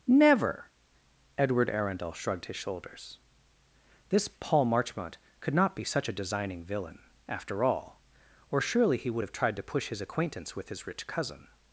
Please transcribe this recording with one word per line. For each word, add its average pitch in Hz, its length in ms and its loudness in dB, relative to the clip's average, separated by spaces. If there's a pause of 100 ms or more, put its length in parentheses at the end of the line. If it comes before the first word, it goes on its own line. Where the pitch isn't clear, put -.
"Never." 262 640 6 (680)
Edward 127 320 4
Arundel 95 420 -2
shrugged 92 340 -4
his - 100 -8
shoulders. - 640 -10 (880)
This 202 180 2
Paul - 380 2
Marchmont 113 520 -2 (220)
could - 140 -4
not 180 220 2
be 110 80 -6
such - 260 -2
a 107 40 -6
designing 95 500 -4
villain, 95 360 -6 (280)
after 104 360 -4
all, 117 380 0 (480)
or 139 120 2
surely 202 360 4
he 127 120 -4
would 113 160 -2
have 98 100 -6
tried 110 240 0
to 98 60 -8
push - 260 -4
his 104 120 -6
acquaintance 104 560 -6
with 98 120 -10
his - 180 -10
rich - 200 -10
cousin! 73 420 -8 (240)